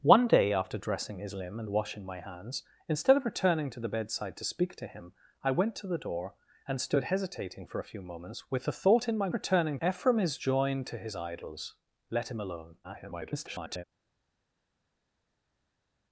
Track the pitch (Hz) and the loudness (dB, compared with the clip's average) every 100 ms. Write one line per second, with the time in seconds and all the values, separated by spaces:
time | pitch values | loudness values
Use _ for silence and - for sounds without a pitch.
0 | 139 220 240 135 101 98 92 104 110 98 | 8 8 10 6 6 2 0 -4 -2 -2
1 | - 98 98 95 90 107 107 101 104 - | -2 -6 -6 -4 -4 -4 0 0 0 -6
2 | 95 90 92 90 104 - _ _ - 151 | -8 -8 -8 -10 -8 -10 _ _ -4 2
3 | - 269 262 - 190 160 143 123 113 113 | 6 6 4 2 4 4 0 -4 -2 -2
4 | 110 - 101 - - - 180 - 117 107 | -2 -4 -6 -6 -8 -2 -2 -2 -10 -10
5 | 87 _ _ _ - 135 220 214 190 170 | -16 _ _ _ 0 2 2 -2 -4 -4
6 | 104 87 92 - _ _ - 135 - - | -2 -4 -4 -10 _ _ -6 -4 2 2
7 | - 196 190 - 92 - 90 104 - 104 | 2 -2 -2 -6 -8 -8 -6 -6 -6 -10
8 | 90 85 90 117 - 131 - - - - | -8 -8 -8 -12 -4 -2 -2 2 4 6
9 | - 220 196 175 - 185 156 139 175 - | 4 0 0 -2 2 2 2 0 -2 2
10 | 262 226 175 - - 131 135 135 127 110 | 2 4 2 0 2 2 2 0 -4 -6
11 | 107 98 85 85 82 78 - - _ _ | -6 -6 -6 -6 -8 -10 -12 -16 _ _
12 | _ 117 113 113 98 85 82 82 - 101 | _ -4 -2 -6 -4 -6 -10 -16 -14 -12
13 | 101 87 82 - - - 82 90 90 _ | -8 -8 -6 -6 -6 -8 -6 -8 -10 _
14 | _ _ _ _ _ _ _ _ _ _ | _ _ _ _ _ _ _ _ _ _
15 | _ _ _ _ _ _ _ _ _ _ | _ _ _ _ _ _ _ _ _ _
16 | _ | _